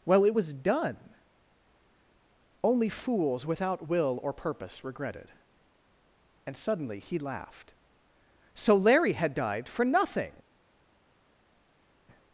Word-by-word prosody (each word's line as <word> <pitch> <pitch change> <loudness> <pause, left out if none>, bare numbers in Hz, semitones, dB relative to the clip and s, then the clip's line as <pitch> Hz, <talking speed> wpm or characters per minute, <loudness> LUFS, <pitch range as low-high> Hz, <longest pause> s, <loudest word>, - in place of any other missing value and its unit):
Well, 190 +3 +7
it 210 +2 +4
was 205 -10 0
done! 135 -2 0 1.7
Only 225 +1 +3
fools 160 - -2
without 175 +1 -3
will 150 -7 +1
or 140 - -3
purpose 155 -3 -8
regretted. 130 -3 -9 1.1
And 135 -1 -9
suddenly 140 - -4
he 175 - -5
laughed. 135 -4 -10 0.8
So 215 -3 +5
Larry 230 - +6
had - - -2
died - - -3
for 240 - 0
nothing! 360 +10 +1
170 Hz, 100 wpm, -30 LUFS, 140-220 Hz, 1.7 s, Well